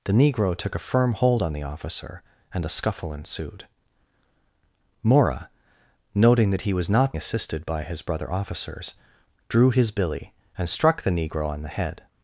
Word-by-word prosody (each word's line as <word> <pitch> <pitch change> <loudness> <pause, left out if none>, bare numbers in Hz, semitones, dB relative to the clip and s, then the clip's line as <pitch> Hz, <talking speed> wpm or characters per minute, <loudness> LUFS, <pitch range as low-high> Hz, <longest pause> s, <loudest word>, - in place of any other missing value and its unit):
The 100 - -1
Negro 110 -7 +3
took - - -6
a - - -3
firm 125 -2 +1
hold 125 0 +2
on 80 -2 -3
the 75 0 -7
officer, 75 +2 -5 0.3
and 90 -3 -3
a - - -5
scuffle 80 0 +2
ensued. 75 0 -2 1.4
Mora, - - +3 0.6
noting 115 +1 +5
that 95 -1 -1
he 100 -2 -2
was 90 -1 0
not 130 +6 +3
assisted 80 -8 0
by 80 -1 -4
his 80 +1 -6
brother 80 -3 -5
officers, 95 +2 -4 0.5
drew 120 +3 +5
his 125 -3 +3
billy 95 -7 -4 0.2
and 85 -1 -1
struck 160 - +4
the - - 0
Negro 80 -3 -3
on 75 0 -7
the 75 - -9
head. - - -6
95 Hz, 165 wpm, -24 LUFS, 80-115 Hz, 1.4 s, noting